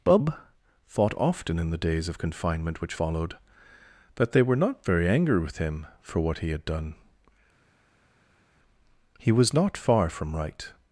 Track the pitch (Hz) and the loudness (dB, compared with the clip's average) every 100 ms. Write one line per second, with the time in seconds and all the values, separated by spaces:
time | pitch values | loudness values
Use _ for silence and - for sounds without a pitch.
0 | - 98 147 - - _ _ _ _ - | 4 4 2 -4 -16 _ _ _ _ 0
1 | 104 - 156 - - 82 82 82 85 80 | 0 2 -2 -2 -4 -2 -2 -2 0 -2
2 | 82 80 82 - 87 80 82 80 85 - | -4 -6 -6 -4 -4 -2 -4 -6 -8 -4
3 | 80 80 82 - _ _ - - - _ | -4 -2 -6 -8 _ _ -20 -20 -20 _
4 | _ - 120 - 127 127 202 269 - 85 | _ -2 2 4 4 2 0 -2 0 2
5 | 85 123 170 98 78 - 78 78 78 _ | 2 2 2 2 0 -4 -6 -6 -12 _
6 | - - 82 80 82 78 - 80 80 80 | -6 -2 -2 -2 -4 -4 -4 -6 -6 -12
7 | _ _ _ _ _ _ _ _ _ _ | _ _ _ _ _ _ _ _ _ _
8 | _ _ _ _ _ _ _ _ _ _ | _ _ _ _ _ _ _ _ _ _
9 | _ _ 120 113 120 147 190 - - 113 | _ _ 2 4 4 4 0 0 2 4
10 | 82 - 78 80 78 - - - _ | 2 -2 -6 -4 -6 -8 -18 -18 _